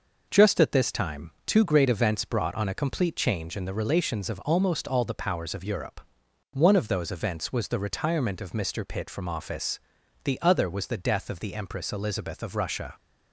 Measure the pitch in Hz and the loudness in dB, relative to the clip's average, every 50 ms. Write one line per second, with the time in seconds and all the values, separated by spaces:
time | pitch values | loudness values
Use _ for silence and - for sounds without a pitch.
0 | _ _ _ _ _ _ - - 208 208 - - 160 - - 135 123 - - - | _ _ _ _ _ _ 8 8 8 8 8 4 4 6 6 2 2 2 -2 -2
1 | 98 78 73 73 78 82 _ _ _ - - 214 214 156 151 147 139 123 117 95 | -2 -2 -2 -8 -10 -12 _ _ _ 2 4 4 4 6 6 4 6 4 4 4
2 | 120 110 110 - - _ - 104 82 87 - 110 107 98 95 - 143 135 - - | 2 2 2 0 -4 _ -2 0 0 0 -2 -2 -2 -2 0 0 -2 -2 0 0
3 | 180 170 - - - - 101 82 80 82 - 101 92 92 95 107 107 113 147 175 | -2 -2 0 0 0 0 0 0 -4 -6 -6 -4 -4 -4 -2 -2 0 2 2 0
4 | - - 123 104 92 - 107 98 - - 160 180 196 190 165 - - - 131 127 | 0 0 -4 -4 -4 -4 -6 -4 -2 0 2 2 2 2 0 -2 -4 -2 0 0
5 | 120 98 107 - - 101 90 85 85 82 - - 90 101 101 80 69 - _ - | 0 0 -4 -4 -4 -4 -4 -4 -4 -6 -8 -6 -4 -4 -4 -4 -6 -8 _ -16
6 | - _ _ _ _ _ _ _ _ _ - 131 151 185 208 180 117 104 104 90 | -20 _ _ _ _ _ _ _ _ _ 0 4 6 6 6 6 4 2 0 0
7 | 85 - 98 82 - 98 85 82 - - - 123 107 - - 101 98 101 - - | 0 -4 -4 -4 -2 -4 -4 -4 -6 -4 -2 -2 -2 0 -2 -2 -2 -4 -4 -2
8 | - 156 170 160 131 104 95 - 104 87 - 110 98 - - 117 101 - - 98 | -2 0 0 2 0 0 -2 -4 -8 -6 -4 -2 -4 -2 -4 -6 -6 -4 -4 -6
9 | 82 - - - 90 87 85 - - - 82 76 - - - - _ _ _ _ | -6 -6 -6 -6 -4 -4 -4 -4 -4 -6 -6 -6 -4 -6 -6 -8 _ _ _ _
10 | _ _ _ _ _ 135 131 - - 175 185 147 104 87 82 101 - - 117 98 | _ _ _ _ _ -4 -4 2 2 2 4 4 2 0 -2 -4 -4 -4 -6 -4
11 | - 120 107 98 - - 98 87 - 101 95 107 101 - - 95 - - - 98 | 0 0 0 0 -2 -6 -8 -6 -6 -6 -6 -6 -8 -6 -6 -8 -6 -6 -6 -4
12 | 101 107 98 - 87 85 78 - - 95 95 107 92 - - - 80 67 - _ | -2 -2 -4 -4 -6 -6 -8 -6 -8 -4 -2 -2 -2 -2 -4 -6 -6 -10 -10 _
13 | _ _ _ _ _ _ | _ _ _ _ _ _